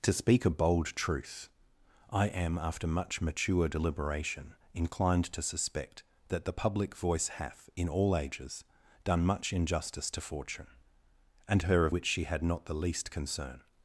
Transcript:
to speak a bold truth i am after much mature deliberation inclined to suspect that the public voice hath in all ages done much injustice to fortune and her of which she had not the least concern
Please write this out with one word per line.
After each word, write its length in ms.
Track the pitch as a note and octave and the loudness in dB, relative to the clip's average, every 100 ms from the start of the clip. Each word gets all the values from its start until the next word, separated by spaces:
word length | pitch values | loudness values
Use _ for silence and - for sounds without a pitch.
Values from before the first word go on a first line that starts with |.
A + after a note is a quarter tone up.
to 100 | - | 2
speak 320 | - - B2 | 2 4 6
a 40 | - | 4
bold 380 | D#2 E2 F2 D#2+ | 4 4 4 2
truth 600 | - - C#2+ - - - _ _ _ _ _ - | -2 -2 -2 -4 -16 -18 _ _ _ _ _ -4
i 180 | G2 G#2 | 0 0
am 280 | F2+ E2+ E2+ | 0 0 0
after 300 | E2 - E2+ | -2 -2 0
much 340 | E2 - - | 0 -2 -2
mature 460 | E2 - - F#2 E2 | -2 0 0 2 2
deliberation 880 | D#2+ E2 D2 D2 D2 D#2 - C2+ - - | 2 0 0 -2 -2 -4 -8 -14 -18 -14
inclined 520 | - E2 - F#2 F2+ | -4 -2 2 4 4
to 180 | F2 - | 2 -4
suspect 580 | - F2+ - D2+ C2+ - _ _ _ | -6 -4 -4 -6 -8 -14 _ _ _
that 160 | F2 | -4
the 60 | E2+ | -4
public 440 | - A2 G2+ G2 | -2 -2 0 -4
voice 320 | - F2+ E2 - | -2 0 2 0
hath 420 | - D2 - - | -4 -8 -10 -14
in 120 | - F2 | -4 -2
all 300 | E2 G2 F2 | 2 2 2
ages 460 | C#2 - C2 - - _ _ _ | -2 -8 -10 -14 -16 _ _ _
done 200 | - F2 | 0 2
much 300 | F2 G2+ - | 4 2 -2
injustice 560 | F#2 E2 E2+ - - - | 0 0 0 -4 -8 -8
to 100 | - | -8
fortune 440 | - D2+ C2 - - - _ _ _ _ _ _ - | -8 -10 -8 -12 -14 -20 _ _ _ _ _ _ 0
and 140 | G2 | 2
her 220 | E2 F2+ | 6 6
of 100 | D#2+ | 6
which 160 | F2 - | 2 0
she 180 | - | -2
had 200 | D#2 D#2+ | -2 0
not 220 | E2 E2+ - | 0 0 -2
the 80 | |
least 360 | D#2 F2 D#2+ - | -2 -2 -2 -6
concern 520 | - C#2+ - C2+ C2 _ _ | -6 -6 -6 -8 -12 _ _